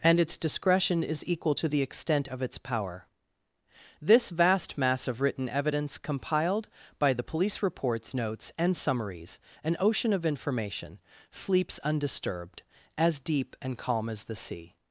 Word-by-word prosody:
And 165 +1 +7
its 170 -1 +1
discretion 180 +1 +3
is 155 -2 -4
equal 165 -3 +1
to 160 - 0
the 145 -1 +1
extent 140 +1 0
of 130 0 -7
its 130 - -3
power. 100 -9 -4 0.9
This 220 +10 +6
vast 175 +1 +3
mass 130 -2 +2
of 125 +1 -3
written 130 -2 +1
evidence 145 +2 -1
compiled 160 - -1 0.3
by 140 -3 +4
the 120 - -3
police 185 +10 -1
reports, 120 - -1
notes, 110 -4 -4
and 175 +1 +3
summaries 95 -9 -3 0.2
an 160 +2 +1
ocean 215 +2 +3
of 175 -4 +1
information, 125 -9 -3 0.3
sleeps 185 -2 0
undisturbed, 140 - -3 0.3
as 165 -2 +3
deep 140 -1 -2
and 130 -3 -5
calm 115 -2 -1
as 110 -1 -7
the 110 - -6
sea. 85 -4 -9
145 Hz, 155 wpm, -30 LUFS, 125-170 Hz, 0.9 s, And